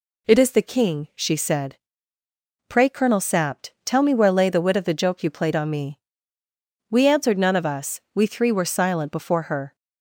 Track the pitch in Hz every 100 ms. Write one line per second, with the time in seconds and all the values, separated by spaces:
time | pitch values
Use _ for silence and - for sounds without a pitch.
0 | _ _ - 220 254 220 - 254 214 151
1 | 151 - - 156 - 151 139 - _ _
2 | _ _ _ _ _ _ _ 240 262 -
3 | 254 208 - 180 147 - - _ - 254
4 | 285 247 202 185 190 175 180 190 180 160
5 | 185 180 165 - 160 156 151 147 139 147
6 | _ _ _ _ _ _ _ _ _ 233
7 | 277 294 262 190 185 190 165 143 139 -
8 | _ - 214 - 240 202 175 - 185 170
9 | 143 160 - 170 156 147 139 _ _ _